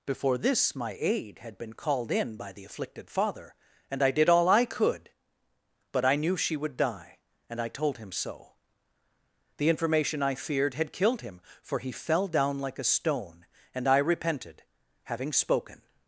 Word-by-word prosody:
Before 135 -1 0
this 255 - +3
my 115 -6 -5
aid 105 - -2
had 115 -4 -13
been 115 -1 -9
called 130 -4 -2
in 110 -2 -1
by 100 -4 -10
the 100 0 -15
afflicted 100 - -10
father - - -3 0.4
and 135 0 -4
I 135 -1 +5
did 155 +4 +3
all 170 +1 +6
I 225 +6 +7
could 435 - -1 0.8
but 130 -1 +1
I 130 +2 +6
knew 165 +6 0
she 160 -2 0
would 145 -3 -5
die - - -3 0.3
and 115 0 -5
I 115 - -2
told 145 +1 -2
him 110 -4 -13
so. - - -5 1.0
The 150 +2 +2
information 155 -3 +1
I 135 -1 +1
feared 140 -1 -1
had 160 -1 -2
killed 220 +5 +2
him, 90 -5 -12 0.2
for - - -3
he 130 +1 -6
fell 165 +9 0
down 140 -5 +1
like 135 -1 -6
a - - -4
stone 100 - +1 0.3
and 130 +1 -3
I 135 0 +7
repented 145 - -1 0.4
having 125 +5 -5
spoken. - - +1
140 Hz, 180 wpm, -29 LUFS, 120-160 Hz, 1.0 s, I